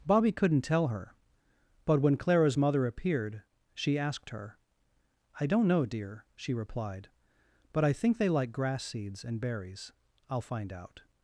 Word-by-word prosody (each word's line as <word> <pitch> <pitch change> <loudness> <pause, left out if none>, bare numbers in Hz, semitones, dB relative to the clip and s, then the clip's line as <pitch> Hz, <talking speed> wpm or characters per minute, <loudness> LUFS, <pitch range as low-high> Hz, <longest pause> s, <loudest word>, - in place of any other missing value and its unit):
Bobby 220 +3 +6
couldn't 170 -9 +3
tell 160 +4 +2
her, 105 -7 -7 0.7
but 155 -3 +4
when 145 -1 +5
Clara's 160 -5 +4
mother 140 -2 +3
appeared 115 - -3 0.3
she 145 0 0
asked 145 -2 -4
her. 105 -3 -12 0.8
"I 145 - 0
don't 210 +6 +4
know, 175 -6 +4
dear," 105 -1 -9
she 135 - -4
replied, 105 -3 -7 0.6
"but 155 0 +1
I 145 -1 +5
think 230 +5 +2
they 205 -4 +2
like 135 -7 +1
grass 135 +1 -2
seeds 100 -4 -8
and 115 -1 -6
berries. 105 -6 -7 0.4
I'll 125 -3 -3
find 105 -5 -7
out." 90 -2 -15
130 Hz, 160 wpm, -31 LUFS, 110-155 Hz, 0.8 s, Bobby